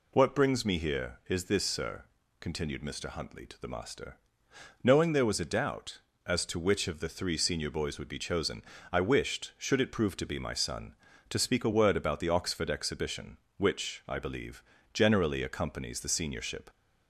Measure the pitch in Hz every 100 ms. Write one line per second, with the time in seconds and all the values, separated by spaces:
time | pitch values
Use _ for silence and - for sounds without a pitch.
0 | _ 127 131 - 135 127 110 87 78 69
1 | 62 62 - 92 - 98 - - 62 50
2 | - _ _ _ - 80 80 65 71 -
3 | 69 73 69 - 58 - 60 58 - -
4 | - - _ _ _ - - _ 120 143
5 | 170 147 117 98 76 104 139 53 - -
6 | _ _ - 87 - 92 85 101 - 78
7 | 78 - 95 78 - 87 76 76 73 73
8 | 71 69 - 87 71 58 - - - 90
9 | 95 131 - - - _ - 135 131 -
10 | 104 - 82 71 60 - - 58 55 -
11 | - - _ 107 - 123 120 107 104 82
12 | 76 76 82 87 - - 78 76 - 76
13 | 76 - 50 58 _ - 95 - - -
14 | - 69 71 64 58 60 _ _ _ -
15 | 107 107 80 69 65 - 78 - 62 62
16 | 73 - 78 60 - - - _ _ _